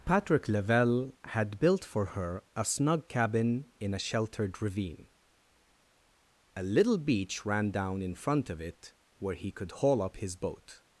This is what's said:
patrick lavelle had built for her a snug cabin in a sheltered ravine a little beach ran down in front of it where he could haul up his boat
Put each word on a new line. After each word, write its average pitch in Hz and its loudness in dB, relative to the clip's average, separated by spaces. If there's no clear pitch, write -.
patrick 175 4
lavelle 120 4
had 104 -2
built 185 4
for 104 -2
her 90 -6
a 110 -2
snug 151 0
cabin 117 0
in 98 -2
a 95 -4
sheltered 110 -2
ravine 98 -4
a 95 -6
little 185 4
beach 135 -2
ran 104 0
down 95 -2
in 90 -4
front 139 -2
of 85 -6
it - -12
where 95 -2
he 98 -6
could 92 -10
haul 135 2
up 95 -6
his 90 -6
boat - -10